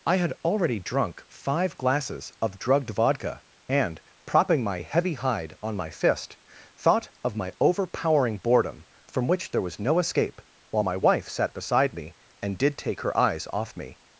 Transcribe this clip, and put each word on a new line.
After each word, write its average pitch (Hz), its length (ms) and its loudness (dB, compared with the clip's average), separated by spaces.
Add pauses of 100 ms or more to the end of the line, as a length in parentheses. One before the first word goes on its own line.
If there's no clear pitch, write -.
I 180 120 2
had 175 180 0 (100)
already 170 360 0
drunk 107 500 -2
five 160 480 -2
glasses 127 640 -2
of 101 160 -2
drugged 131 320 2
vodka, 113 540 0 (260)
and, 117 320 0 (240)
propping 160 380 2
my 98 160 -2
heavy 160 340 -2
hide 110 500 -4
on 110 140 -4
my 90 140 -4
fist, - 480 -2 (400)
thought 196 320 2 (120)
of 110 140 -2
my 98 240 -4
overpowering 151 800 2
boredom 92 480 2 (220)
from 127 180 0
which 175 240 -2
there 113 120 0
was 90 180 -6
no 131 180 2
escape, 156 420 0 (300)
while 107 140 2
my 95 160 0
wife 147 320 2
sat - 240 -2
beside 127 400 0
me 82 240 -10 (240)
and 101 160 -2
did 143 200 2
take 107 240 -4
her - 160 -2
eyes 101 360 0
off 110 240 -4
me. 67 200 -10 (220)